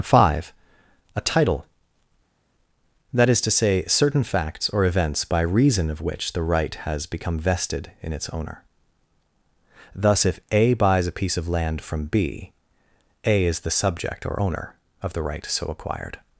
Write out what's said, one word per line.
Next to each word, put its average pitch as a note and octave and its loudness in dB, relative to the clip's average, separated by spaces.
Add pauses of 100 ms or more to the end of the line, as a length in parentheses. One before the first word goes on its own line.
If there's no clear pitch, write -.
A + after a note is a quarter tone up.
Five, D#2 4 (600)
A G#2 -6
title: G2 0 (1500)
that B2 4
is A#2 4
to A#2+ -2
say, G2 2
certain C#3+ 2
facts D#2+ -2
or G#2 2
events E2+ 0
by E2+ 0
reason F#2+ 2
of D#2 -8
which E2 -6
the F2 -2
right D#2+ 0 (120)
has D2+ -4
become E2 -6
vested E2 -4 (100)
in E2 -6
its D2+ -8
owner. D#2 -8 (1300)
Thus G2+ 4
if F2+ 2 (100)
A. A2+ 4
buys F#2+ 4
a F2 -4
piece - -4
of E2+ -4
land E2 -2
from D#2 -6
B, E2 -2 (720)
A. G#2 4
is E2+ 0
the E2+ -4
subject - -4
or - -2
owner F#2 -2 (260)
of F#2 -6
the E2 -4
right D2 -6
so - -6
acquired. G1+ -8 (180)